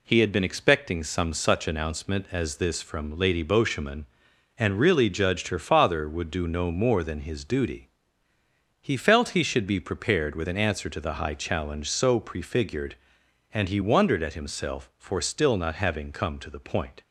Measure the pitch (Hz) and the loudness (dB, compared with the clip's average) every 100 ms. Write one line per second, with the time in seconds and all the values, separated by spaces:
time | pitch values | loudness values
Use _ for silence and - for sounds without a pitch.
0 | - 117 107 101 90 - - 139 - 87 | 6 6 6 4 0 2 4 4 2 -6
1 | 80 - 85 80 - 98 - 78 80 82 | -2 -2 -2 0 2 2 0 -2 -4 -4
2 | - 98 98 90 82 - 90 80 - 82 | -4 -4 -2 -4 -4 -2 -2 -2 -8 -8
3 | 76 78 95 85 80 107 110 - 71 73 | -8 0 2 2 2 2 2 -2 -6 -8
4 | 76 _ _ _ _ - 107 98 160 165 | -14 _ _ _ _ -2 0 4 4 4
5 | 113 90 95 90 - 85 - 160 123 80 | 2 2 0 0 -4 -6 4 4 6 2
6 | 76 82 82 90 85 85 87 85 120 101 | -4 -6 -4 -2 -2 -2 -2 0 2 2
7 | 80 76 73 76 73 135 107 62 - _ | -2 -6 -8 -10 -4 -2 -2 -4 -16 _
8 | _ _ _ _ _ _ _ _ - 131 | _ _ _ _ _ _ _ _ -6 0
9 | - 226 233 185 147 127 95 98 - 90 | 6 6 4 0 2 0 0 -2 -2 -6
10 | - 92 76 80 82 92 107 95 85 90 | 0 0 0 -4 -4 0 0 0 -6 -6
11 | 78 76 80 76 - 85 73 73 73 - | -6 -4 -4 -4 -4 -4 -2 -6 -6 0
12 | 131 123 - 92 - 127 92 76 71 - | 2 2 -2 -10 -2 -2 -2 -4 -6 -10
13 | _ _ _ _ _ 110 98 101 95 151 | _ _ _ _ _ -2 0 0 4 4
14 | 208 95 78 73 71 - 73 67 - _ | 4 0 -2 -6 -8 -6 -6 -6 -10 _
15 | - 92 - - 151 104 82 80 98 80 | -4 -2 -2 2 2 2 -2 0 -2 -2
16 | 73 - 90 71 - 71 - 104 69 - | -8 -6 -6 -6 -12 -16 -4 -4 -4 -14
17 | _ | _